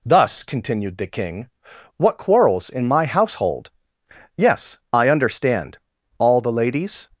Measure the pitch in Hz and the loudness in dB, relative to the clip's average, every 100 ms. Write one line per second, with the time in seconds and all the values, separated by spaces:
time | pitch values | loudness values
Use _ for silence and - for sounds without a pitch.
0 | 120 170 117 - - 131 104 110 101 92 | 4 4 4 -2 -6 -6 -4 -4 -4 -6
1 | 95 - 90 87 127 _ - - - - | -8 -6 -6 -8 -14 _ -20 -20 -20 0
2 | 202 - - 202 165 92 - 127 123 147 | 0 0 2 4 4 2 -4 -4 0 0
3 | 156 180 220 - 95 65 - _ _ _ | 0 0 -2 0 -4 -4 -12 _ _ _
4 | _ - _ - 226 - - - _ 117 | _ -20 _ 0 2 2 -6 -16 _ 2
5 | 127 151 123 - 135 110 71 - _ _ | 2 2 0 -2 -2 -2 -6 -16 _ _
6 | _ _ 117 123 120 117 120 139 196 - | _ _ 2 2 0 -2 -2 -2 -8 -10
7 | - _ | -16 _